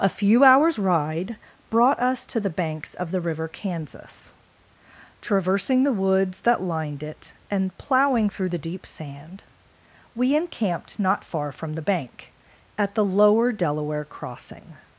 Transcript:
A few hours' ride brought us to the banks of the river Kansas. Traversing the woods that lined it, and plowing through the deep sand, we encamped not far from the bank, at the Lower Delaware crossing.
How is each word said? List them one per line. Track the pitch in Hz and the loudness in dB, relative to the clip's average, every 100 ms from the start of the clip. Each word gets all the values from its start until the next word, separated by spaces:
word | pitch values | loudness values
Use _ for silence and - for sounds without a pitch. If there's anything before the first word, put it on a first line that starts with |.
A | 196 | 0
few | - 202 233 | 2 4 8
hours' | 269 262 320 262 | 8 8 4 2
ride | 190 170 147 160 190 226 - _ _ | 2 2 0 -4 -4 -10 -16 _ _
brought | 220 247 277 | 2 4 2
us | 247 254 | 0 -2
to | - 226 | -4 -2
the | 196 | -2
banks | 160 165 156 - | -2 -2 -4 -10
of | - 165 | -8 -4
the | 180 | -2
river | 170 156 160 | -2 -4 -6
Kansas. | - 196 170 156 - - - - _ _ _ _ _ - - - _ | -6 -4 -4 -6 -12 -16 -20 -20 _ _ _ _ _ -20 -20 -20 _
Traversing | - 202 180 190 - 254 | 0 0 2 -2 0 2
the | 277 | 2
woods | 208 190 190 190 180 | 2 2 2 0 0
that | 233 233 | 0 0
lined | 185 160 151 143 | 0 -2 -4 -6
it, | 151 - - - _ | -8 -10 -18 -20 _
and | 196 190 - | -2 -2 -6
plowing | - 254 277 240 208 | 0 2 2 2 0
through | - 185 | -2 -2
the | 170 | -2
deep | 165 185 - | -4 -8 -10
sand, | - 147 139 156 190 - _ _ _ _ - - | -12 -12 -12 -14 -16 -18 _ _ _ _ -20 -14
we | 226 254 | -2 2
encamped | 294 349 - 202 170 - - | 2 0 -2 -2 -2 -6 -2
not | 190 208 | 0 0
far | - 160 147 | -2 -4 -4
from | - 156 | -6 -6
the | 156 | -4
bank, | 151 185 127 - - _ _ _ _ - | 0 0 -2 -14 -20 _ _ _ _ -4
at | 202 | -2
the | 214 | 0
Lower | 202 190 208 220 240 | 2 6 6 6 2
Delaware | 214 160 151 151 151 147 | 0 -2 0 -2 -4 -6
crossing. | - 135 120 - - 156 147 - | -10 -10 -10 -14 -16 -16 -20 -20